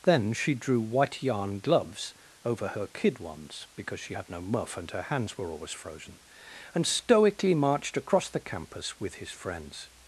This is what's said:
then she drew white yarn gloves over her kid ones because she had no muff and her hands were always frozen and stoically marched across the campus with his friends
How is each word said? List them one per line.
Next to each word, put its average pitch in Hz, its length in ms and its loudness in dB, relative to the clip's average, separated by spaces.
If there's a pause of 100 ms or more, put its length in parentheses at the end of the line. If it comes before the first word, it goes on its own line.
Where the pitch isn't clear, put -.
then 117 300 6
she 143 220 0
drew 120 260 2
white 120 400 2
yarn 101 380 -2
gloves 120 540 0 (300)
over 113 260 -2
her 101 180 -6
kid - 320 0
ones 78 560 -12
because 101 240 -8
she - 160 -10
had 92 160 -8
no 87 120 -8
muff 95 360 -2
and 87 140 -10
her 92 120 -6
hands 120 340 -2
were 85 160 -6
always 78 200 -10
frozen 80 460 -14 (540)
and 170 140 0
stoically 208 680 6
marched 143 440 4
across 170 320 2
the - 100 -4
campus - 640 -8
with 98 140 -6
his - 160 -12
friends 78 600 -10 (160)